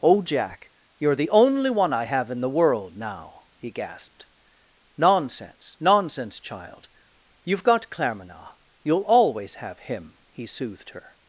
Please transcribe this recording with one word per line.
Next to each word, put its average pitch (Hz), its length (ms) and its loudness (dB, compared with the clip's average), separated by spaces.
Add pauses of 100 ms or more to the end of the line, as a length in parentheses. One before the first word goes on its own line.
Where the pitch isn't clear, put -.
"Oh, 185 180 6
Jack, 123 500 -4 (280)
you're 147 160 2
the 139 140 -2
only 269 400 6
one 196 240 2
I 117 120 -2
have 123 280 -2
in 123 100 -4
the 127 80 -2
world 123 480 2
now!" 98 480 -12 (120)
he 120 140 -12
gasped. - 560 -12 (720)
"Nonsense, 156 840 -2
nonsense, 165 580 0
child. - 500 -16 (560)
You've 185 180 -2
got 233 280 2
Claremanagh. 95 640 -8 (280)
You'll 165 200 0
always 170 520 2
have 95 260 -12
him," 90 360 -10 (140)
he 120 160 -10
soothed - 440 -6
her. - 260 -20 (120)